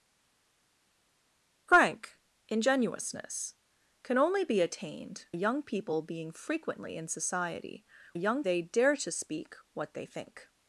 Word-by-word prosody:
Frank 355 -2 +6 0.3
ingenuousness" 230 +1 0 0.5
can 255 0 +1
only 370 +7 +4
be 225 - +2
attained 220 +6 -4
young 215 +11 0
people 190 - -3
being 160 0 -9
frequently 305 - -6
in 160 0 -9
society 175 +6 -3 0.3
young 215 +11 0
they 175 -8 +1
dare 245 - +4
to 265 - -4
speak 310 - -5 0.2
what - - -7
they - - -9
think. - - -14
220 Hz, 110 wpm, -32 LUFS, 170-275 Hz, 0.5 s, Frank